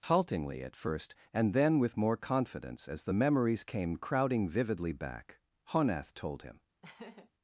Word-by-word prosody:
Haltingly 80 - +1
at 65 - -11
first, 80 -1 -5 0.2
and 110 -2 +3
then 150 +4 +6
with 120 -5 +2
more 110 +2 +3
confidence 120 - -3
as - - -8
the 95 - -2
memories 115 0 +3
came 85 -5 -3
crowding 130 - +1
vividly 95 -4 -1
back, 65 -3 -10 0.3
Honath - - +1
told 70 -3 -7
him. - - -17
110 Hz, 145 wpm, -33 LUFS, 80-130 Hz, 0.3 s, then